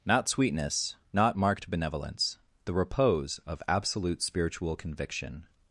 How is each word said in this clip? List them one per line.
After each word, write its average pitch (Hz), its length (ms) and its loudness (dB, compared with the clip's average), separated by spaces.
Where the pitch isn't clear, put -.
Not 110 240 2
sweetness, 78 680 0
not 104 240 4
marked 98 340 2
benevolence, 76 680 -4
the 92 80 -4
repose 90 720 2
of 78 220 -8
absolute 90 560 0
spiritual 82 540 -2
conviction. 73 720 -8